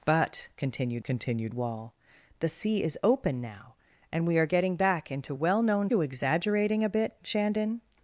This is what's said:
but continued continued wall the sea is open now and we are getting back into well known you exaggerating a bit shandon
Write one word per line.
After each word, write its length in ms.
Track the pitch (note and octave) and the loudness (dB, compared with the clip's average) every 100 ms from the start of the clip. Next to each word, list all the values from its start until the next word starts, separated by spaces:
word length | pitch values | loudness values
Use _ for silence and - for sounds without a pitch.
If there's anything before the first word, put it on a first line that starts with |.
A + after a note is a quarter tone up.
but 440 | - D#3+ - - - - | 2 2 2 -2 -8 -4
continued 480 | C#3 - B2 A#2+ | -4 -2 -2 -2
continued 500 | - B2 - A#2 A2 | -2 -2 0 -2 -2
wall 400 | A#2+ A#2+ A2 A#2 _ _ - _ _ | -4 -4 -6 -12 _ _ -20 _ _
the 80 | E3 | -2
sea 340 | - G#3+ G#3+ | 0 0 0
is 160 | D#3+ D#3+ | 0 2
open 360 | G#3 C4 E3 B2+ | 2 2 0 -4
now 360 | A#2+ G2+ A#2+ - _ _ _ | -6 -12 -18 -20 _ _ _
and 140 | E3 E3+ | -2 2
we 120 | E3 | 2
are 80 | D#3 | 4
getting 300 | F3+ F#3 F3 | 2 2 2
back 360 | F#3+ F3 - | 2 2 -4
into 220 | C#3 - | -8 -6
well 300 | C3+ E3 G#3 | -2 0 2
known 280 | A3+ G3+ G3+ | 2 2 2
you 100 | A3 | 2
exaggerating 800 | D3 C3 C3+ D#3+ G#3 G#3 G#3 G#3+ | 0 -2 0 0 2 0 2 2
a 60 | G#3+ | 2
bit 260 | A3 A3 _ | 0 -2 _
shandon 580 | - G#3 G#3 G#3 G#3+ A#3 _ _ | -4 0 0 0 -2 -4 _ _